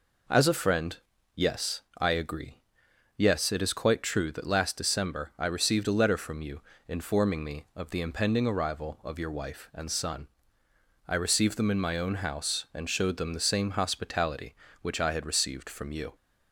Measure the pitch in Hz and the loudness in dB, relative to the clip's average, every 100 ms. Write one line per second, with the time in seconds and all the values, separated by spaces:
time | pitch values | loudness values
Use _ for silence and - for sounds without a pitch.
0 | _ _ _ 123 143 175 95 85 85 - | _ _ _ 6 6 2 2 2 0 -8
1 | _ _ _ - 85 - - - _ - | _ _ _ 0 0 0 -6 -6 _ -2
2 | 87 85 82 71 - - _ _ _ _ | 0 2 -2 -6 -10 -16 _ _ _ _
3 | _ - 101 87 - 95 95 - 110 113 | _ 4 4 4 2 0 0 2 2 2
4 | - - 78 78 - 98 90 - 98 - | 0 0 0 -4 0 0 0 -2 -2 0
5 | 92 73 76 - 87 87 - 110 104 104 | -2 -4 -10 -4 -4 0 2 2 2 4
6 | 110 90 - 78 76 69 - - - 85 | 4 4 -2 -8 -8 -10 -16 -20 -8 -8
7 | - 104 101 82 76 73 - - 87 90 | 0 2 4 2 -4 -8 -12 -12 -6 -4
8 | 85 - 107 113 120 95 78 76 78 - | -4 0 2 2 2 0 -2 -4 -8 -8
9 | - 82 80 73 69 - - - 82 - | -10 -6 -4 -4 -6 -10 -14 -10 -4 -4
10 | 90 69 73 _ _ _ _ _ _ _ | -4 -6 -10 _ _ _ _ _ _ _
11 | - 87 90 - 107 - 107 98 87 85 | -4 -2 2 4 4 4 2 2 0 0
12 | 90 95 90 73 - - - 73 82 - | 0 -2 -2 -4 -4 -4 -6 -8 -4 0
13 | 95 85 82 82 - 101 101 95 92 - | 0 0 -4 0 0 2 0 0 -2 -2
14 | - - 82 73 - _ - - 87 - | -2 0 0 -2 -10 _ -20 -8 -6 0
15 | 80 80 76 - - 65 - - 73 76 | 0 0 0 0 0 -4 -12 -10 -8 -6
16 | 71 - _ _ _ | -8 -10 _ _ _